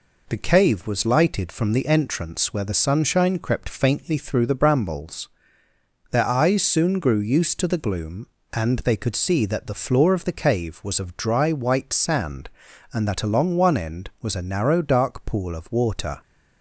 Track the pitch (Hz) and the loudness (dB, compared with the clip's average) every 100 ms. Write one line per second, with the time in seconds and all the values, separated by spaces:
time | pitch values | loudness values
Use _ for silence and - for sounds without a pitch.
0 | _ _ - 110 - 180 196 98 - 101 | _ _ -8 -4 4 6 6 2 -2 -4
1 | 110 131 170 - 87 - 107 117 139 156 | 2 4 2 0 -6 -2 0 0 2 0
2 | 143 - 82 82 - 104 98 98 - 147 | 0 -6 -8 -6 -4 -4 -2 -2 0 0
3 | 151 180 180 185 - 117 - - 135 143 | 2 2 2 0 -2 -4 -4 0 2 2
4 | - 151 - 127 120 131 151 147 92 73 | -2 -4 0 0 2 4 4 4 0 -4
5 | 78 - - _ _ _ _ _ _ _ | -8 -14 -16 _ _ _ _ _ _ _
6 | _ 123 110 123 160 202 - 160 175 190 | _ 0 2 2 2 2 0 2 2 2
7 | 139 107 104 143 170 - 175 170 117 90 | 2 2 2 0 0 -2 -2 -2 -2 -4
8 | 78 90 120 _ _ - 113 123 127 110 | -6 -10 -14 _ _ -2 0 0 0 0
9 | 120 - - 170 101 104 - - - 127 | -2 -4 0 0 0 -2 -6 -10 0 4
10 | 165 185 - - 151 98 82 - 101 - | 4 2 -2 0 0 0 -4 -8 -6 -6
11 | 92 - 110 117 156 151 120 131 - - | -6 -4 0 2 0 0 0 -2 -2 -4
12 | - 151 78 69 - - - - - 117 | -2 -2 -2 -8 -14 -20 -20 -20 -8 -2
13 | 104 95 107 110 175 175 185 135 80 82 | -2 -2 0 2 2 2 2 2 -4 -8
14 | 92 _ 113 95 90 98 117 170 147 123 | -12 _ -6 -4 -4 0 2 0 2 2
15 | 131 - - 110 90 82 - 113 120 104 | 2 -4 -6 -4 -4 -8 -4 -2 0 -2
16 | 82 71 _ _ _ _ | -6 -8 _ _ _ _